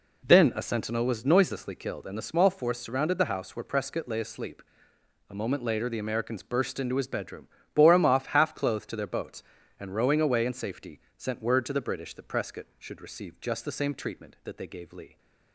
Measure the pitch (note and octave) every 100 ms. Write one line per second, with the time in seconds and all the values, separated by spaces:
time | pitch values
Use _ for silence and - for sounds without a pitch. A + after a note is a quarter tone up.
0 | _ _ A#2+ F#3 D3 A2 - A#2 A2 A#2
1 | B2 A2+ A#2+ F#3 C#3+ G2+ - F#2 G#2+ D#2+
2 | F#2+ G#2 - E3 F#3 - A#2+ A#2+ - C3
3 | D#3 F3+ E3 F#2+ F#2 - - C#3 - B2
4 | A2+ A2+ A2 - G#2 D2 _ _ _ _
5 | _ _ _ G2+ A2+ C#3 A#2+ A2 A#2+ A2+
6 | G#2+ A2 - G#2 - B2 C3 - B2+ C3
7 | B2+ A2+ F#2 E2+ - _ _ - D#3 F3+
8 | D#3 C3 - C#3+ D#3 - B2+ A2 - G#2+
9 | G2+ A2+ F2 - _ _ _ _ G2 G2+
10 | B2+ D3+ D#3 A#2 A#2+ B2+ G#2 - F2+ D2+
11 | _ _ - B2 A2+ B2+ B2+ C#3 A#2+ F2+
12 | E2 - - A#2+ - - - _ - -
13 | E2+ - F#2+ - - A2+ - - C#3+ C#3
14 | - F2+ C#2+ - - - F2+ F2+ E2+ F2+
15 | D#2+ _ _ _ _